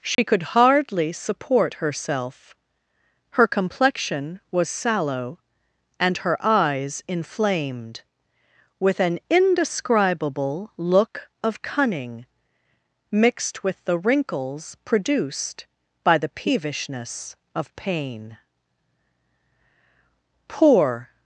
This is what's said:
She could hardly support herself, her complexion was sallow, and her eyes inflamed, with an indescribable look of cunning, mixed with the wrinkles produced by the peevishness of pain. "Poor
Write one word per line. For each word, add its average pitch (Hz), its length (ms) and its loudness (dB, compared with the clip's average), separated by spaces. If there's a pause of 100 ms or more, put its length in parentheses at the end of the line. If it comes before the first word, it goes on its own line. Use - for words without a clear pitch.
She - 220 0
could 196 200 2
hardly 233 680 4
support - 640 0
herself, 139 800 -6 (800)
her 233 120 6
complexion 180 920 -2 (100)
was 175 160 2
sallow, 147 720 -4 (640)
and 180 180 0
her 170 240 0
eyes 147 680 0
inflamed, 156 920 -4 (760)
with 190 200 2
an 175 200 0 (100)
indescribable 202 1500 0
look 180 540 2 (120)
of 226 200 -4
cunning, 131 640 -4 (840)
mixed - 540 0
with 190 220 -4
the 175 140 0
wrinkles 165 840 -2
produced 214 840 -2 (360)
by 170 140 6
the 151 120 -2
peevishness 147 1080 -6 (200)
of 156 200 -6
pain. 127 640 -6 (2000)
"Poor 151 640 4 (140)